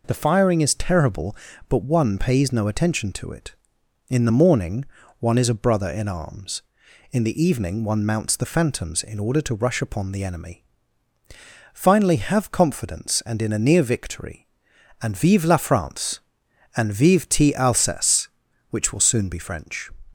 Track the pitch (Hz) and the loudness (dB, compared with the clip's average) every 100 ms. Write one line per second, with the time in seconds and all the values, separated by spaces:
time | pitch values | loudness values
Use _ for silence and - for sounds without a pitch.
0 | - 117 151 185 190 170 143 - - 180 | -6 -2 2 4 4 4 2 0 2 4
1 | 139 92 82 - - - - 127 131 165 | 4 0 -8 -10 -20 -20 -4 -2 2 2
2 | 123 98 - 131 139 117 104 - 175 - | 2 0 2 2 2 0 -2 0 0 0
3 | 101 - - - - _ _ _ _ _ | -6 -8 -12 -14 -18 _ _ _ _ _
4 | _ 127 117 120 180 135 82 110 139 - | _ 0 2 6 6 4 0 -6 -10 -18
5 | - _ 117 117 120 113 123 107 95 90 | -20 _ 0 2 0 0 0 0 -2 -4
6 | 104 87 76 101 98 - _ _ _ - | -6 -6 -10 -14 -12 -12 _ _ _ -20
7 | _ 127 110 - 170 135 90 104 107 107 | _ -2 -2 0 0 0 -2 -4 -2 -2
8 | 104 107 - - 120 160 160 - 82 82 | 0 -2 -4 -4 -2 0 0 -2 -6 -8
9 | - 107 104 147 - 107 107 - - 110 | -8 -6 -2 -2 -2 -2 -2 -4 -6 -6
10 | 95 98 98 85 87 87 _ _ _ _ | -6 -6 -6 -8 -12 -18 _ _ _ _
11 | _ _ _ - - - - - 185 208 | _ _ _ -20 -20 -20 -20 0 2 4
12 | 190 151 - 208 - - 170 - - 82 | 4 2 0 -2 -2 0 0 0 -12 -12
13 | - - - 110 110 107 120 175 123 120 | -6 -6 -4 -4 -2 0 4 4 4 -2
14 | - - - - _ _ _ _ _ - | -4 -12 -12 -16 _ _ _ _ _ -8
15 | 113 98 165 202 160 160 - 120 71 - | -6 0 4 4 4 2 4 0 0 -8
16 | - - _ _ _ _ _ - 110 101 | -8 -8 _ _ _ _ _ -4 -2 4
17 | 156 185 - - 147 - 127 113 - - | 6 6 2 2 4 4 2 2 0 -2
18 | - - - _ _ _ _ 113 - 107 | 0 -2 -4 _ _ _ _ -4 -4 0
19 | - 117 95 85 - 85 - - - - | 2 2 -2 -6 -8 -10 -10 -14 -14 -18
20 | - | -18